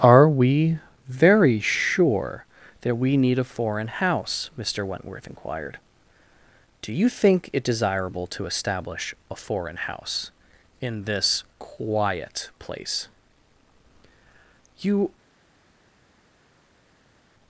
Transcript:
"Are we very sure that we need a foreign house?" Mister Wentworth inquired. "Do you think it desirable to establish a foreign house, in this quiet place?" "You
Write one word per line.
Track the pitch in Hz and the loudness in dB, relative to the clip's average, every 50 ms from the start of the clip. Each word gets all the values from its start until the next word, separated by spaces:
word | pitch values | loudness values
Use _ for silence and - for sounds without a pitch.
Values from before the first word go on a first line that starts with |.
"Are | - 123 120 131 147 | 10 10 10 10 8
we | 160 147 131 123 127 139 151 160 160 160 156 - - _ _ _ | 6 6 4 4 4 4 2 2 2 0 -2 -6 -16 _ _ _
very | 131 127 127 160 180 208 220 190 131 113 107 | -14 0 4 6 6 8 8 6 4 4 2
sure | - - - - - - - - 180 147 110 95 76 62 - - - _ _ - - - - - - | 0 -2 -2 -2 -2 -2 2 2 2 2 2 0 -2 -6 -10 -12 -16 _ _ -20 -20 -20 -20 -6 -4
that | 123 120 | -2 -2
we | 117 127 131 143 | 0 0 2 2
need | 139 131 127 127 | 4 4 4 2
a | 127 127 | 0 -2
foreign | - - - 120 110 104 107 110 | -4 -4 -4 -4 -2 -2 -4 -6
house?" | 117 - - 185 185 160 107 90 - - - - - - | -6 -4 -2 0 0 0 -2 -2 -4 -6 -6 -8 -10 -10
Mister | - 104 - - - 101 | -8 -8 -6 -4 -4 -6
Wentworth | 95 92 - - - 95 - - | -6 -6 -8 -10 -14 -14 -14 -14
inquired. | - - - - - 76 80 76 69 - - _ _ _ _ _ _ _ _ _ _ _ _ _ _ _ _ _ _ _ _ | -16 -18 -14 -10 -8 -8 -8 -8 -10 -12 -16 _ _ _ _ _ _ _ _ _ _ _ _ _ _ _ _ _ _ _ _
"Do | - - 110 | -12 -8 -2
you | 151 208 247 | 0 0 0
think | - - - 196 190 180 - - | 0 4 4 4 4 4 0 -4
it | - 135 - | -6 -2 0
desirable | - 117 110 113 98 95 95 92 92 95 90 90 | 0 0 0 0 0 0 -2 -4 -4 -6 -8 -8
to | 90 - - 98 | -8 -8 -10 -8
establish | 85 - - - 107 98 92 82 92 87 - - - - _ _ _ | -6 -6 -4 -4 -4 -4 -4 -6 -8 -10 -8 -10 -10 -10 _ _ _
a | - | -14
foreign | - - - 113 95 87 82 82 | -14 -8 -6 -6 -4 -4 -6 -10
house, | - - - - - - - - - - - _ _ _ _ _ _ _ _ _ _ | -10 -10 -10 -10 -10 -10 -8 -8 -8 -8 -10 _ _ _ _ _ _ _ _ _ _
in | 131 123 113 107 98 | -8 -8 -6 -6 -4
this | 107 104 98 - - - - - _ _ | -4 -4 -2 0 -2 -2 -4 -6 _ _
quiet | _ - - - - - 113 107 107 104 101 95 85 67 - _ - - - _ _ | _ -20 -20 -12 -10 -6 -2 0 0 0 0 -2 -4 -8 -10 _ -12 -12 -12 _ _
place?" | - - 50 - - - - - - - _ _ _ _ _ _ _ _ _ _ _ _ _ _ _ _ _ _ _ _ _ _ _ _ _ - _ _ _ _ _ _ _ - | -12 -12 -12 -10 -8 -6 -6 -6 -8 -10 _ _ _ _ _ _ _ _ _ _ _ _ _ _ _ _ _ _ _ _ _ _ _ _ _ -20 _ _ _ _ _ _ _ -6
"You | - 196 208 202 202 - _ _ _ _ _ _ _ _ _ _ _ _ _ _ _ _ _ _ _ _ _ _ _ _ _ _ _ _ _ _ _ _ _ _ _ _ _ _ _ _ _ _ _ _ _ _ _ | -2 0 2 2 0 -2 _ _ _ _ _ _ _ _ _ _ _ _ _ _ _ _ _ _ _ _ _ _ _ _ _ _ _ _ _ _ _ _ _ _ _ _ _ _ _ _ _ _ _ _ _ _ _